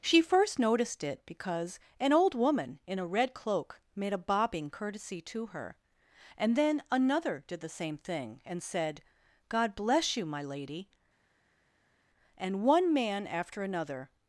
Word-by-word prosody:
She 335 Hz, -1 st, +9 dB
first 375 Hz, +3 st, +4 dB
noticed 235 Hz, -, +2 dB
it 140 Hz, -2 st, -5 dB
because 170 Hz, +1 st, -6 dB, 0.2 s
an 270 Hz, +2 st, +3 dB
old 350 Hz, +5 st, +7 dB
woman 235 Hz, -, +1 dB
in 190 Hz, +1 st, -4 dB
a 185 Hz, -, -3 dB
red 240 Hz, +9 st, +1 dB
cloak 210 Hz, -4 st, -4 dB
made 200 Hz, 0 st, -3 dB
a -, -, 0 dB
bobbing 185 Hz, -5 st, 0 dB
courtesy 210 Hz, -1 st, -8 dB
to 225 Hz, +6 st, -7 dB
her, -, -, -10 dB, 0.6 s
and 225 Hz, +2 st, +3 dB
then 300 Hz, 0 st, +3 dB
another 260 Hz, -, +2 dB
did 175 Hz, -1 st, -9 dB
the 160 Hz, -, -8 dB
same 160 Hz, -2 st, -6 dB
thing 140 Hz, -7 st, -7 dB
and 175 Hz, -1 st, -7 dB
said, 155 Hz, -4 st, -3 dB, 0.5 s
"God 230 Hz, -2 st, +1 dB
bless 275 Hz, +10 st, +3 dB
you, 230 Hz, -, -2 dB
my 145 Hz, -2 st, -6 dB
lady!" 140 Hz, +6 st, -9 dB, 1.5 s
and 195 Hz, +4 st, -3 dB
one 335 Hz, +4 st, +7 dB
man 210 Hz, -8 st, +1 dB
after 175 Hz, +4 st, -5 dB
another 155 Hz, -8 st, -5 dB
200 Hz, 155 wpm, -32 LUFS, 165-250 Hz, 1.5 s, She